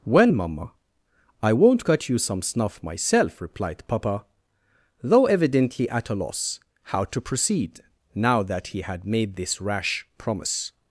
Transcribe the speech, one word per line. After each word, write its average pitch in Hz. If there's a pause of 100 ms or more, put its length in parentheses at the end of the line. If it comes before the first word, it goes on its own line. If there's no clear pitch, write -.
"Well, 175
Mamma, 82 (680)
I 110
won't 233
cut -
you 120
some 95
snuff -
myself," 87
replied 85
Papa, 101 (800)
though 233
evidently 131
at 120
a 110
loss - (240)
how 98
to -
proceed - (340)
now 113
that 92
he 95
had 92
made 104
this 92
rash 98 (120)
promise. - (180)